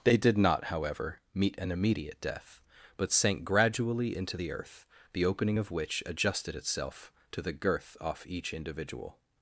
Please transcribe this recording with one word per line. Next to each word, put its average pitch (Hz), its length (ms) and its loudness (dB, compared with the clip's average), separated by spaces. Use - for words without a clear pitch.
They 117 140 8
did 110 200 6
not, 92 280 4
however, 78 540 -4
meet 98 240 0
an 92 140 -4
immediate 90 500 0
death, - 400 -8
but 95 140 -2
sank 98 320 2
gradually 113 720 2
into 95 220 -6
the 85 160 -4
earth, - 340 -10
the 90 120 2
opening 104 340 2
of 104 140 -2
which 80 340 -4
adjusted 82 500 -2
itself - 560 -6
to 87 100 -6
the 85 100 -4
girth 80 480 -2
off 80 280 -6
each 87 260 -6
individual. 76 640 -10